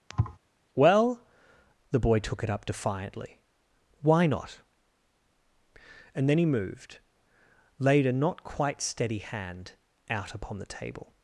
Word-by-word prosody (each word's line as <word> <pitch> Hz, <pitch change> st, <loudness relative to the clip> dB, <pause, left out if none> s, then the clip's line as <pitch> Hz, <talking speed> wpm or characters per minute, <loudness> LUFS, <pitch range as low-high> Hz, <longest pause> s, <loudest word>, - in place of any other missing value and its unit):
"Well," 235 Hz, +3 st, +6 dB, 0.6 s
the 135 Hz, -, +2 dB
boy 115 Hz, -1 st, +4 dB
took 105 Hz, -, -6 dB
it 115 Hz, -, -2 dB
up 100 Hz, 0 st, -4 dB
defiantly, 100 Hz, -1 st, -7 dB, 0.6 s
"why 160 Hz, +3 st, +6 dB
not?" 125 Hz, -, -5 dB, 1.5 s
And 135 Hz, +1 st, +1 dB
then 150 Hz, -, +5 dB
he 170 Hz, -, +4 dB
moved, 120 Hz, -, -3 dB, 0.8 s
laid 135 Hz, +1 st, +5 dB
a 125 Hz, -, +3 dB
not 150 Hz, +8 st, -1 dB
quite 145 Hz, -2 st, -3 dB
steady 115 Hz, -3 st, -2 dB
hand 95 Hz, -2 st, -10 dB, 0.3 s
out -, -, -4 dB
upon -, -, -11 dB
the -, -, -11 dB
table. -, -, -12 dB
130 Hz, 125 wpm, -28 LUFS, 105-150 Hz, 1.5 s, Well